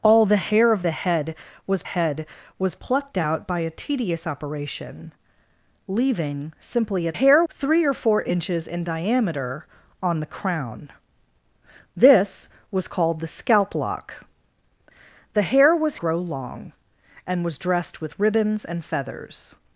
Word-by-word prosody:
All 220 +1 +7
the 210 0 +4
hair 220 +4 +4
of 205 -5 +1
the 170 -2 0
head 160 -2 -1 0.3
was 195 -1 0
head 155 -3 -2 0.3
was 190 -3 -1
plucked 280 -2 -3
out 160 -2 -1
by 180 -2 -2
a 165 0 -2
tedious 175 - -3
operation, 145 -1 -7 0.7
leaving 165 - -1
simply 205 -7 -2
a 165 - -1
hair 275 - +6
three 315 +4 +1
or 280 -2 +2
four 215 -3 +2
inches 170 -1 -2
in 175 0 -5
diameter 165 - -1 0.4
on 170 -3 0
the 155 - -8
crown. 150 - -5 1.1
This 210 -7 +6 0.2
was 190 -3 -2
called 165 -3 -1
the 165 - -4
scalp 205 +4 +2
lock. - - -5 1.1
The 210 - +3
hair 275 - +6
was 310 -3 0
grow 165 0 -1
long, 135 -8 -7 0.5
and 180 -1 -1
was 170 -5 -4
dressed 180 -2 -2
with 155 +2 -8
ribbons 215 0 +2
and 170 -2 -6
feathers. 135 - -7
180 Hz, 140 wpm, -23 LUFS, 160-220 Hz, 1.1 s, All